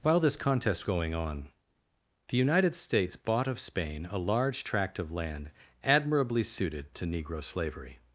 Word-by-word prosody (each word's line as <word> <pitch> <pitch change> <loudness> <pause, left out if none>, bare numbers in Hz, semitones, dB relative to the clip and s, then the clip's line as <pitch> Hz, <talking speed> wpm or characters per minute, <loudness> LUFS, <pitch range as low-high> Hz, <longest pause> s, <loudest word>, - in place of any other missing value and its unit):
While 160 +3 +6
this 150 -4 +4
contest 130 - +1
going 85 -4 -1
on, 75 -3 -5 0.8
the 125 - 0
United 165 +7 +5
States 90 -1 +1
bought 120 +1 0
of 130 -3 -3
Spain 80 -2 -4
a 100 - -3
large 125 +9 0
tract 95 -2 -1
of 85 -2 -5
land 80 -3 -6 0.3
admirably 140 -4 +4
suited 80 -10 -2
to 90 - -4
negro 80 -2 -5
slavery. 75 -6 -5
95 Hz, 155 wpm, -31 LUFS, 80-130 Hz, 0.8 s, While